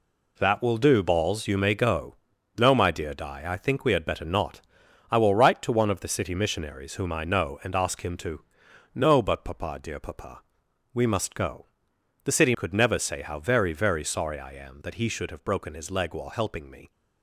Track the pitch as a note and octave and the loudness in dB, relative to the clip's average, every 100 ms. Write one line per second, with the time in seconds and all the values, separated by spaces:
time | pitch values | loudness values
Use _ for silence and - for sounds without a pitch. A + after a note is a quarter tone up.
0 | _ _ _ _ F#2+ G#2 A#2+ A2+ C#3+ A#2+ | _ _ _ _ 0 2 0 4 6 6
1 | F2+ E2+ D#2+ G#2+ - G2 G2 G#2+ A#2+ E2+ | 4 2 2 -2 -2 2 2 2 2 0
2 | C2+ - _ _ _ - B2 B2+ F#2 E2 | -4 -18 _ _ _ 4 6 6 4 2
3 | D2+ C#2 D2 C#2 E2 F#2 - C3+ B2 F2 | -6 -8 -10 -8 -6 -4 -2 -2 0 0
4 | D#2+ D#2+ D#2 G2 F2 - _ _ _ _ | 0 -6 0 0 0 -6 _ _ _ _
5 | _ A#2 G#2+ G2+ C#3 - - A2+ G#2+ G2 | _ 4 4 6 6 4 0 2 2 0
6 | - - F#2+ F2+ G#2 - D2+ C#2 C#2 - | -4 -6 -4 -2 -2 -2 -8 -10 -14 -6
7 | F#2 D#2+ D#2+ G2 D2+ C#2 F#2+ F#2 F2+ - | -4 -4 0 0 0 -6 -4 -2 -2 -2
8 | F2 F2 F2+ D#2 _ _ - - _ B2 | -8 -6 -8 -10 _ _ -20 -20 _ 0
9 | B2 C#3+ F#2 E2+ - - D#2+ C#2+ D#2+ C#2+ | 4 4 4 -2 -4 -8 -8 -8 -10 -10
10 | - - C2+ B1 _ _ _ _ _ A#2 | -10 -12 -14 -18 _ _ _ _ _ 0
11 | A#2+ G2 - - F2+ D2+ - _ _ _ | 2 0 -2 -4 -4 -4 -20 _ _ _
12 | _ _ - - D3+ A#2 F2 G2+ A#2 F2 | _ _ -4 2 4 2 -2 2 2 2
13 | - C#2 D2+ D2+ D#2+ B2 F#2 D#2 G#2 D#2+ | -2 -6 -8 -6 0 2 0 0 0 0
14 | D2+ - D#2+ D2 C2+ C2+ C#2 C#2 F2 - | -4 -4 -4 -6 -10 -14 -16 -12 -12 -4
15 | A2+ - E2+ - - F#2+ - E2 D#2+ F#2+ | -4 -4 -8 -8 -4 -4 -4 -12 -6 -4
16 | E2+ D#2+ C#2 - G#2+ E2+ C#2+ B1 - _ | -2 -6 -8 -4 -4 -4 -12 -20 -20 _
17 | _ _ | _ _